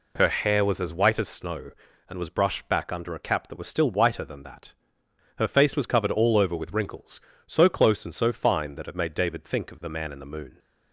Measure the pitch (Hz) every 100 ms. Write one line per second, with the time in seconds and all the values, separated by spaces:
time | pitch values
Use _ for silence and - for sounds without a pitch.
0 | _ - 90 - 107 104 101 95 87 82
1 | 104 110 104 - - 80 69 _ _ _
2 | _ 92 85 - 98 - _ 87 - 90
3 | 85 80 - 101 - - 85 - 143 101
4 | 117 - 80 71 67 - - _ _ _
5 | _ _ _ - 110 - 143 - 117 120
6 | 101 92 117 107 95 82 80 101 101 -
7 | - - _ _ _ - 180 - 117 104
8 | - - 120 117 120 87 73 71 78 85
9 | 85 78 90 80 - 123 - - 82 80
10 | 78 69 69 78 67 64 _ _ _